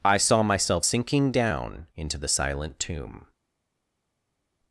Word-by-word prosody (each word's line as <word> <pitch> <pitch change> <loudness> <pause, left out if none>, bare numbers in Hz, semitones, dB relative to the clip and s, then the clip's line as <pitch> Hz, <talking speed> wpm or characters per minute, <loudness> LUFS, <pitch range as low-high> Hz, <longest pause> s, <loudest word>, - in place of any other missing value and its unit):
I 100 0 +5
saw 105 +3 +4
myself 100 -4 +2
sinking 135 +3 +1
down 80 - -3
into 75 -2 -7
the 70 -1 -8
silent 70 +4 -2
tomb. - - -8
100 Hz, 115 wpm, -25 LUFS, 75-115 Hz, -, I